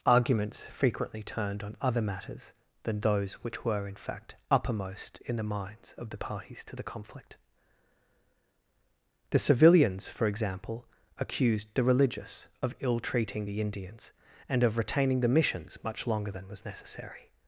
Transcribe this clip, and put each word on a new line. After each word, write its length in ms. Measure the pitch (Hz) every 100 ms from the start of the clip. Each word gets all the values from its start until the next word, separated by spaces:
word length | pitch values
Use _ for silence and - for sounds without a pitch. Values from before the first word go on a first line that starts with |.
Arguments 600 | - 123 120 113 107 -
frequently 560 | - - 131 - 117 110
turned 420 | 107 - 104 101
on 140 | 104 104
other 220 | 131 117
matters 520 | 107 95 - 113 - _ _ _
than 180 | - 107
those 320 | 107 104 98
which 300 | - 117 -
were 240 | 117 104 101
in 60 |
fact 420 | 98 - 101 - - _
uppermost 720 | 135 - 107 95 98 - - -
in 80 |
the 80 | 117
minds 500 | 107 104 98 110 -
of 140 | - 117
the 80 | 104
parties 460 | - 101 - 120
to 120 | -
the 80 | 123
conflict. 540 | - 113 107 131 - - _ _ _ _ _ _ _ _ _ _ _ _ _ _ _ _ _ _ _
The 80 | 127
civilians, 720 | - 123 160 175 113 95 -
for 180 | -
example, 600 | 110 104 104 95 - 113 - _ _ -
accused 480 | - - 123 107 -
the 80 | -
religious 640 | 123 127 135 - - - - _
of 100 | 127 -
ill 200 | 131 117
treating 460 | - 123 110 107
the 160 | 101 101
Indians 540 | 104 101 92 110 - _ _ - -
and 160 | 127
of 140 | 120 113
retaining 420 | 110 147 135 131
the 80 | 120
missions 500 | 143 156 87 - -
much 240 | 110 110 120
longer 240 | 107 104
than 160 | 95 95
was 180 | 104
necessary. 680 | 107 - - - - - - _